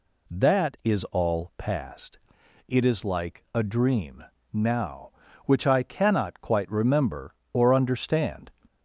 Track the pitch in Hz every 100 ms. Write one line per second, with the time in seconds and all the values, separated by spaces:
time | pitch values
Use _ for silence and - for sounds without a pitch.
0 | _ _ _ 87 131 196 156 - 113 104
1 | - 92 85 82 85 - - 87 67 -
2 | - _ _ _ _ _ _ 127 123 110
3 | 101 90 85 - _ 117 107 117 127 123
4 | 76 65 - _ _ 107 107 120 90 67
5 | - _ - - - 135 143 131 127 -
6 | 202 180 90 - - 107 95 107 117 147
7 | 127 73 67 _ _ 123 120 131 127 127
8 | - 160 131 - - _ _ _